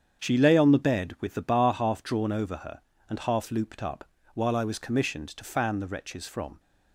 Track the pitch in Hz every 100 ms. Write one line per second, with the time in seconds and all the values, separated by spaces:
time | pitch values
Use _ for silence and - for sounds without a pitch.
0 | _ _ - 123 147 165 147 143 143 107
1 | 90 87 101 - 92 120 123 110 113 107
2 | - 113 110 104 101 92 - - _ _
3 | _ 110 - 117 - 113 110 - 85 -
4 | - _ _ - 117 117 110 107 - 123
5 | 139 - 76 - - 139 113 104 95 98
6 | - 92 - - 76 - _ _ _